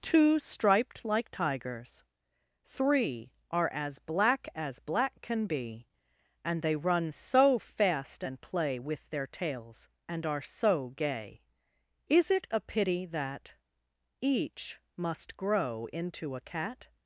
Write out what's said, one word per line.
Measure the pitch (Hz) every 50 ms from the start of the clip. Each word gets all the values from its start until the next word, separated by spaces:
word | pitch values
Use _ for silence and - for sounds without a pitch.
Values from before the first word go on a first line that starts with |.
Two | - - - 320 302 302 311 311
striped | - - - - - 208 190 208 254 _ - - -
like | 220 208 226 226 _
tigers, | - - 180 151 135 127 - 127 123 117 123 - - - _ _ _ _ _ _ _ _ _ _ _ _ _
three | _ - - 269 277 294 277 233 156 123 117 113 - _ _ _ _
Are | - 175 170 -
as | - 147 147 143 143 -
black | _ - 160 180 208 233 269 - - - -
as | 156 160 139 127 -
black | _ - 160 208 262 269 _ _
can | - - 233 220 220
be, | 180 165 135 123 117 110 113 - _ _ _ _ _ _ _ _ _ _ _ -
And | 165 170 165
they | 151 160 156
run | 151 147 180 175 175 170 160
so | 147 - - - - 254 269 277 262 220
fast | - - _ - 214 190 160 135 135 - - - 139
and | 131 131 -
play | - - - 180 160 147 131 123
With | 127 147 151 - - _
their | - 147 139
tails, | - - - 185 160 135 123 113 117 113 - - _ _ _ _
and | - 175 165 156
are | 156 147 143
so | - - - - - 214 185 147 131 123
gay, | 131 - 151 147 135 117 107 104 - - _ _ _ _ _ _ _ _ _ _ _ _ _
Is | _ 285 349 330 -
it | 381 381 - _
a | - 220
pity | _ - - 226 196 185 180 175 185
that | 170 165 156 139 135 135 - _ - - _ _ _ _ _ _ _ _ _ _ _ _ _
Each | - 277 277 226 156 - _ - - - - - _ _ _
must | - 175 170 156 - - - -
grow | - 196 196 214 196 156 127 113 113 117 - -
into | 165 175 180 - - 170 147 131
a | 127
cat? | _ - - 165 160 208 254 _ - _ _ _ _